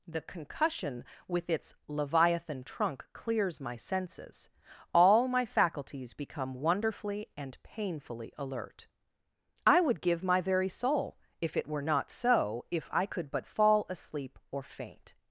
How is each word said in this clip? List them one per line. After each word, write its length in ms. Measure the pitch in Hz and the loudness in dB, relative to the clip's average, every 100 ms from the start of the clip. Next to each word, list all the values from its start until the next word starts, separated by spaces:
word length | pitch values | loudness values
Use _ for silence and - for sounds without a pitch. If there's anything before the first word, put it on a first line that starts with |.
| - | -6
The 140 | 156 | -8
concussion 840 | - 180 147 - 311 - 156 123 - - - | -8 -12 -10 0 0 0 -4 -6 -12 -20 -4
with 200 | 175 - | -4 0
its 280 | 165 - - - | -2 -2 -8 -6
leviathan 760 | 147 143 160 170 170 - 131 | -4 2 4 4 2 -4 -8
trunk 440 | 127 - 202 135 - | -8 -2 -2 -2 -14
clears 480 | - - 226 190 151 | -10 -2 0 0 -2
my 140 | 131 | -6
senses. 760 | 123 - 190 185 - 78 - - _ - - - | -6 -2 -2 -4 -8 -8 -8 -10 _ -20 -20 0
All 320 | 170 185 220 254 | 6 8 8 4
my 180 | 254 | 0
faculties 720 | 240 - 175 147 135 135 123 | 0 2 2 0 -8 -8 -8
become 400 | - 143 - 131 | -8 -8 -6 -6
wonderfully 760 | 127 151 190 220 - 208 202 - - | -2 0 2 0 -4 -6 -6 -8 -10
and 240 | 135 - | -10 -12
painfully 720 | - - 202 156 - 117 113 | -14 -6 -4 -4 -6 -8 -8
alert. 520 | - 139 131 104 - - _ _ _ _ _ _ _ | -8 -6 -4 -6 -12 -20 _ _ _ _ _ _ _
I 140 | - 339 | 6 6
would 220 | 320 185 | 4 2
give 220 | 180 170 | 2 2
my 180 | 185 180 | 2 2
very 280 | 180 185 185 | 2 2 2
soul 500 | - 247 285 107 - _ _ | 0 0 0 -2 -8 _ _
if 160 | - | -2
it 120 | 170 - | -2 -2
were 160 | 151 | -4
not 260 | 143 147 - | 0 0 0
so 560 | - 240 220 104 117 - | -2 2 4 2 -2 -4
if 180 | 170 - | -4 -2
I 140 | 170 | -2
could 240 | 196 - 147 | -2 -4 -4
but 160 | 135 | -4
fall 400 | - - 214 214 - | -4 4 6 6 2
asleep 500 | 180 - 147 131 - _ | -6 -4 -6 -6 -12 _
or 140 | 143 | -8
faint. 500 | - - 123 - - - _ | -8 -10 -12 -10 -18 -18 _